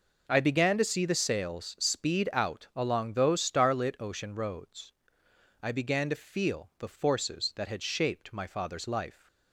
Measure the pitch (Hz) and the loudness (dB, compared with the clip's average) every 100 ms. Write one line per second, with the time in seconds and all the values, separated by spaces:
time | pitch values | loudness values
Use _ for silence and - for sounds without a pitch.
0 | _ _ - 135 143 143 175 208 220 180 | _ _ 2 4 4 4 4 4 0 0
1 | 180 170 - 110 90 85 - - - - | 0 0 2 0 -2 -6 -10 -4 -2 0
2 | 151 180 196 135 98 78 - - 123 120 | 0 0 0 0 0 -4 -10 -4 0 0
3 | 113 110 139 170 - 143 131 131 127 - | 0 2 4 4 0 4 4 4 -2 -4
4 | 107 98 104 104 107 87 90 - - _ | -8 -6 -8 -4 -4 -6 -12 -18 -20 _
5 | _ _ _ _ _ _ 113 120 123 139 | _ _ _ _ _ _ -4 -4 0 0
6 | 147 147 - 196 185 82 - _ 113 - | 0 -4 -6 -2 0 -2 -10 _ -12 0
7 | 147 131 - - - - 101 107 - - | 0 2 -2 -4 -6 -4 -6 -4 -4 0
8 | 156 - - 104 92 107 87 85 - 117 | 0 -2 -10 -8 -6 -4 -4 -6 -4 -4
9 | 87 - _ _ _ | -4 -12 _ _ _